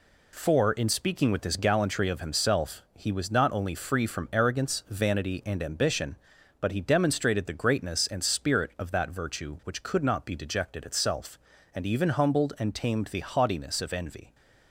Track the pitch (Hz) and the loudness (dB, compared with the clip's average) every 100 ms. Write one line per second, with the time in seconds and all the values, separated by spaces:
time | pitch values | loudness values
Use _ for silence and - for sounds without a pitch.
0 | _ _ _ - - 151 107 110 113 - | _ _ _ -2 4 6 6 4 0 0
1 | 190 180 131 98 90 98 104 107 104 - | -2 2 2 2 0 2 4 4 2 0
2 | 95 87 82 - - 98 76 - _ - | 0 -2 -4 0 2 2 0 -8 _ -8
3 | 107 95 92 117 139 107 98 85 - 131 | -4 -2 0 2 2 0 -2 -4 -2 0
4 | 113 - 82 110 120 131 135 - - 98 | 0 -2 0 2 2 2 -2 -4 -6 0
5 | 107 101 92 92 - 95 80 80 151 - | 2 2 0 -4 -4 -4 -4 0 0 0
6 | 71 - _ - _ _ 101 98 87 160 | -6 -8 _ -20 _ _ -2 -2 2 4
7 | 175 - 127 101 92 80 113 139 90 82 | 4 2 2 0 -2 -2 0 0 0 -2
8 | - 95 - - 147 120 82 - 90 92 | -2 -2 -2 -2 2 2 2 -6 -2 -2
9 | 80 92 82 - 76 73 - - - 185 | -2 -4 -6 -6 -8 -8 -10 -10 -2 0
10 | 139 104 - 82 76 101 90 - - - | 0 -2 -4 -8 -2 -2 -2 -8 -6 -2
11 | - 80 - - _ - _ 98 92 120 | 0 -2 -8 -20 _ -20 _ -6 -2 0
12 | 175 139 143 143 143 - 110 - 120 110 | 2 4 4 4 0 0 -4 0 -2 0
13 | 101 95 - 135 123 85 67 - 85 90 | -2 -6 -2 0 2 0 -4 -6 -4 -4
14 | 82 - - _ _ _ _ | -6 -10 -18 _ _ _ _